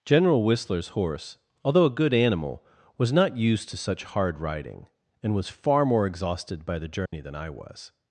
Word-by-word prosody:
General 150 -4 +5
Whistler's 105 -6 0
horse, 85 -9 -5 0.3
although 165 +6 +6
a 135 -6 +1
good 155 -2 +2
animal, 100 - +1 0.3
was 125 +1 +1
not 175 -5 +4
used 115 -1 +1
to - - -9
such - - -4
hard 90 -6 -2
riding, 75 -2 -8 0.3
and 105 -1 -1
was 95 - -3
far 145 0 +2
more 115 -6 +3
exhausted 90 -2 -6
by 85 -2 -4
the 80 - -9
journey 80 -1 -7
than 70 0 -13
I 75 +1 -8
was. - - -16
100 Hz, 185 wpm, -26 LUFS, 85-125 Hz, 0.3 s, although